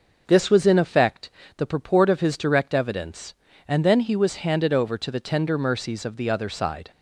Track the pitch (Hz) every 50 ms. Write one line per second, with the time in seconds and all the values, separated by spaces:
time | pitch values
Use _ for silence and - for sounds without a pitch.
0 | _ _ _ _ _ - 170 185 - - 208 196 156 196 185 180 165 - - 151
1 | 123 110 _ _ - - _ _ - - _ - 147 - - 147 _ - 185 185
2 | 190 190 185 - 175 160 143 - - 151 147 139 135 _ - 135 127 120 101 92
3 | 82 82 85 - - - - _ _ _ _ _ _ - 143 151 156 180 208 240
4 | 233 220 220 196 202 185 - - - 165 156 160 165 151 147 131 120 110 117 110
5 | - - 127 123 _ - 156 151 156 156 160 147 139 131 123 - - 120 113 107
6 | - 113 110 120 120 113 110 107 110 98 - - 107 80 78 69 - - _ _